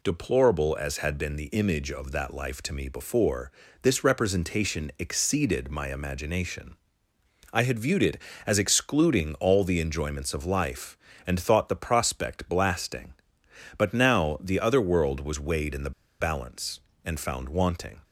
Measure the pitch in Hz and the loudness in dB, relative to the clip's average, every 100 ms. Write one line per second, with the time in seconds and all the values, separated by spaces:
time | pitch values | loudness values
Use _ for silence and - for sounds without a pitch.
0 | - 85 - 127 127 85 78 - 73 - | -2 -4 0 6 6 6 0 0 -4 -2
1 | 76 73 76 73 76 107 104 76 69 67 | -4 -2 -4 -6 -4 0 2 0 -4 -8
2 | 69 73 67 67 69 65 - 71 67 64 | -6 -6 -6 -8 -8 -8 -8 -6 -8 -10
3 | - 123 90 62 - _ - _ 131 131 | -2 2 2 0 -8 _ -20 _ 2 4
4 | 139 131 110 90 85 107 101 85 76 - | 2 2 0 0 -2 -2 -2 -4 -8 -8
5 | - - - 151 131 73 65 71 69 69 | -6 -2 0 2 2 0 -2 -6 -4 -6
6 | 73 67 73 87 90 - - - _ _ | -6 -6 -4 -2 -2 -6 -14 -20 _ _
7 | _ _ _ _ - 113 123 117 120 190 | _ _ _ _ -4 0 0 0 0 2
8 | 92 - - - - 104 95 - - 143 | 2 0 -14 -10 0 2 4 0 2 4
9 | 170 113 76 76 92 98 92 87 80 80 | 4 4 0 0 4 4 4 0 0 -2
10 | 73 71 - 76 85 95 73 62 - - | -2 -4 -6 -4 -2 0 -2 -6 -14 -18
11 | _ - - 90 - 110 - 95 - 120 | _ -12 -2 -2 4 4 4 -6 2 2
12 | - - 58 - - 87 95 87 - 62 | 2 -2 -8 -8 -2 2 2 0 -6 -10
13 | - - _ _ _ - - - 107 120 | -12 -20 _ _ _ -20 -20 0 0 4
14 | 131 113 78 73 92 95 117 131 90 87 | 4 4 2 -2 -2 0 4 2 4 4
15 | 71 69 71 73 73 80 76 69 67 - | 2 0 -4 -6 -2 -2 -2 -4 -8 -10
16 | _ _ 82 73 60 - - - _ _ | _ _ -4 -4 -8 -10 -10 -10 _ _
17 | - 80 - 65 64 85 90 85 55 50 | -8 -6 -6 -6 -4 0 2 0 -10 -16
18 | _ | _